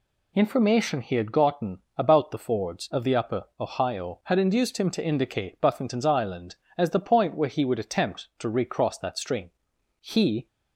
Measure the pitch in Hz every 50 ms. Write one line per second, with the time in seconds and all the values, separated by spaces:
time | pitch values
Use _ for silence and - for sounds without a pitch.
0 | _ _ _ _ _ _ _ 190 214 214 - 262 220 208 226 120 - - - 139
1 | 117 - 131 120 110 110 - 151 147 143 147 - 113 98 92 - _ _ _ -
2 | 127 123 156 151 139 - - 107 - - 117 104 95 85 85 - - - - 135
3 | 113 131 131 120 113 - 113 95 - _ _ - - - - - 135 127 117 95
4 | 87 87 87 _ _ - 185 190 190 190 190 240 254 240 - - 202 175 - -
5 | - 165 151 139 - - - 110 98 90 - _ - 143 - - 139 120 - 123
6 | 120 151 147 131 113 98 90 87 87 90 - _ _ _ _ - 180 165 - 190
7 | 185 - 233 233 208 156 - 147 156 127 - 156 143 127 127 110 107 _ - 196
8 | 160 107 87 - - _ _ _ - 117 110 127 120 - - - 123 110 - -
9 | - 90 - - - - 143 110 92 85 _ _ _ _ _ _ _ _ _ _
10 | _ - - 123 214 139 107 117 - _ _ _ _ _ _